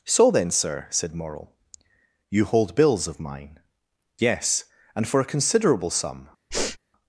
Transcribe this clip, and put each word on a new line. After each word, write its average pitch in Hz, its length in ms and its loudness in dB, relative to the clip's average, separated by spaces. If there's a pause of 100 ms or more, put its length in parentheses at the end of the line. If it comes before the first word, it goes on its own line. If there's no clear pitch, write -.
"So - 260 4
then, 101 180 2
sir," 76 400 -4
said 80 240 -4
Morrel, 80 380 -10 (800)
"you 104 140 4
hold 110 280 2
bills 131 340 4
of 80 120 -12
mine?" 71 400 -12 (580)
"Yes, - 460 0 (320)
and 107 120 -2
for 135 120 2
a 131 120 -2
considerable 139 600 0
sum." 67 360 -6 (800)